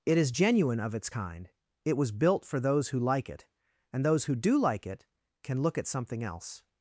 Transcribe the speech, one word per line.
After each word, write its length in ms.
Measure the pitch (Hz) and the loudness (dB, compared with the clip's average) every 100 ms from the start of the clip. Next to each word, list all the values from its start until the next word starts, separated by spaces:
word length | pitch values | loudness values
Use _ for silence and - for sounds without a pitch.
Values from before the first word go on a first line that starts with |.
It 120 | - 165 | 4 4
is 140 | 143 | 4
genuine 500 | 120 202 233 143 117 | 2 4 4 4 0
of 140 | 110 | -2
its 160 | 110 - | -4 -6
kind; 420 | 120 92 82 90 _ _ _ | -6 -6 -8 -16 _ _ _
it 140 | 156 139 | -2 0
was 140 | 131 | 0
built 340 | 104 165 196 | 2 2 2
for 140 | - 139 | -2 -2
those 300 | 131 143 135 | 2 0 0
who 100 | 131 | -2
like 300 | 120 135 - | 0 0 -2
it; 180 | 71 - _ _ _ _ | -14 -18 _ _ _ _
and 140 | 127 | -2
those 200 | 147 160 | 2 2
who 100 | - | 0
do 240 | 123 165 285 | 0 2 2
like 260 | 190 107 | 2 -2
it 220 | 92 95 _ _ _ _ | -8 -12 _ _ _ _
can 180 | - 131 | -6 0
look 160 | 156 147 | 0 -2
at 100 | - | -4
something 360 | 135 120 113 | -6 -6 -6
else. 400 | 113 85 - - _ _ | -6 -8 -12 -18 _ _